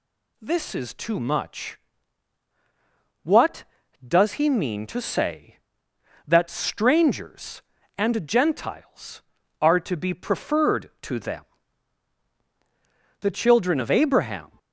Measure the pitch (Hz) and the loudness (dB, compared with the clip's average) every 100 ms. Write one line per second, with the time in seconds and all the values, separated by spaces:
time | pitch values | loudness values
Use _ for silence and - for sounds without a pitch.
0 | _ _ _ _ 220 339 - 185 123 - | _ _ _ _ -4 -4 -4 -8 -8 -10
1 | - 202 123 147 - - - - _ _ | -6 -4 -2 -2 -4 -12 -14 -14 _ _
2 | _ _ _ _ _ _ _ _ _ _ | _ _ _ _ _ _ _ _ _ _
3 | _ _ 151 208 320 - - _ _ _ | _ _ 4 4 4 -2 -20 _ _ _
4 | 120 165 208 - 294 254 135 104 110 240 | 0 2 2 2 0 2 0 -4 -6 -8
5 | - - 95 80 76 _ _ _ _ _ | -6 -2 -4 -6 -20 _ _ _ _ _
6 | _ _ - 165 175 - - - 226 320 | _ _ 2 2 2 -8 -8 0 2 4
7 | 320 123 82 - - - _ _ _ - | 2 0 -10 -16 -18 -18 _ _ _ -4
8 | 220 226 151 226 311 - - 80 _ _ | -2 -2 0 2 2 -2 -8 -10 _ _
9 | - - _ _ _ _ 156 175 - 170 | -20 -20 _ _ _ _ 2 2 -2 -4
10 | 185 175 - - - 302 294 120 90 _ | -4 -6 -4 -4 0 0 2 0 -4 _
11 | - 120 104 80 _ _ _ _ _ _ | -6 -6 -6 -10 _ _ _ _ _ _
12 | _ _ _ _ _ _ _ _ _ _ | _ _ _ _ _ _ _ _ _ _
13 | _ _ 202 - 240 240 180 147 120 180 | _ _ -4 0 4 4 4 -2 2 2
14 | 285 226 117 95 76 _ _ | 4 2 0 -8 -12 _ _